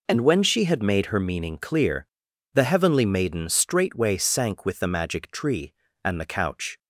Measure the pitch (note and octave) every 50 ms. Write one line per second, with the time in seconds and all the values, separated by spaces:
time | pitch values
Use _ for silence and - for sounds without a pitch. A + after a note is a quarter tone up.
0 | _ - - A#2 A#2 C#3+ E3 G3 G3+ - - A#3 G#3 E3+ F3 A2+ G#2 G2+ G2+ G2
1 | G2 - - G2+ F#2+ F2+ F2+ F2 E2 E2 D#2+ D2+ - - D#3 D#3+ C3 F2 C#2+ C2+
2 | - _ _ _ _ _ _ _ _ _ _ C#3 C3 B2+ F3 F#3 F3+ F3+ D3+ C3+
3 | A#2+ G2+ F#2+ F#2 F#2 F2 D#2+ E2+ E2 E2+ - - - - - F3+ F#3 - - A#2
4 | A2+ G#2+ G2 F2 - - - C#3 B2+ A2 F#2+ - - F#2+ F2 - G2+ F2+ F2+ E2+
5 | E2 D#2 - E2 - _ - - - D3 B2 E2 C#2 - _ _ _ _ _ _
6 | _ F#2+ F2+ E2 D#2+ - - G2 F2 D2+ - - - - - _ _